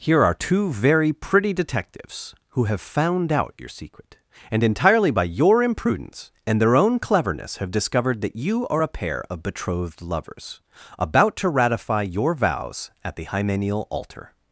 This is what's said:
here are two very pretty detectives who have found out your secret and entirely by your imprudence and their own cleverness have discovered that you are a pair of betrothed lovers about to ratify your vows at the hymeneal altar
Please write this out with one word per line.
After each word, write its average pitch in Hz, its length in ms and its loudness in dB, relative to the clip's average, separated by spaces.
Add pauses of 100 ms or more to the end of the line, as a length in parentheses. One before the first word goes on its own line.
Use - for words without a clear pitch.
here 151 240 4
are 87 80 4
two 190 380 0
very 151 420 2
pretty 196 400 2
detectives - 800 -6 (220)
who 127 80 2
have 104 180 -2
found 170 540 -2
out 113 240 -2
your 62 100 -14
secret - 480 -18 (340)
and 113 140 2
entirely 175 460 4
by 98 140 2
your 156 380 2
imprudence 233 680 -4 (160)
and 110 120 2
their 113 160 4
own 214 240 4
cleverness 107 600 -2
have 95 120 -4
discovered 117 520 0
that 104 120 -4
you 202 340 -2
are 156 140 0
a 160 60 0
pair 73 420 -6
of 82 140 -8
betrothed 90 580 -4
lovers - 600 -8 (380)
about 165 360 4
to 190 140 -2
ratify 117 540 0
your 101 300 -2
vows 82 600 -4 (100)
at 87 140 -8
the 82 100 -10
hymeneal 101 640 -2
altar - 460 -10 (160)